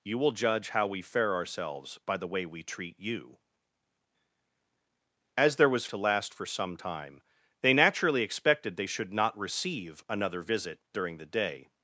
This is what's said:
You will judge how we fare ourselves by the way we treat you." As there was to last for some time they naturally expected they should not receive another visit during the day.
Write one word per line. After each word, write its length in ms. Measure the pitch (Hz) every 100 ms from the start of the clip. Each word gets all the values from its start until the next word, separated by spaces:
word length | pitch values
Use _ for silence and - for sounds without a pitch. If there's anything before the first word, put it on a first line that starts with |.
You 140 | 101 117
will 140 | 147
judge 380 | 110 117 110 98
how 180 | 113 104
we 140 | 98
fare 340 | 85 123 107
ourselves 640 | 92 82 - 82 71 65 -
by 120 | - 95
the 100 | 90
way 180 | 95
we 180 | 87 82
treat 360 | 80 - 87 -
you." 380 | 101 110 64 - _ _ _ _ _ _ _ _ _ _ _ _ _ _ _ _ _ _ _ -
As 180 | 147
there 140 | 143 143
was 160 | 123 -
to 100 | 104
last 360 | 104 104 -
for 120 | -
some 320 | 92 - 95 87
time 460 | 92 80 71 69 _ _ _ _
they 120 | 131
naturally 480 | 131 170 - 175 135
expected 540 | 110 - 151 147 107 90
they 100 | 98
should 260 | - 98
not 260 | 104 110 104
receive 680 | 98 - 185 147 82 76 -
another 340 | 104 98 87
visit 380 | 85 110 87 78 _
during 240 | 107 90 80
the 80 | 78
day. 440 | 113 98 67 65 _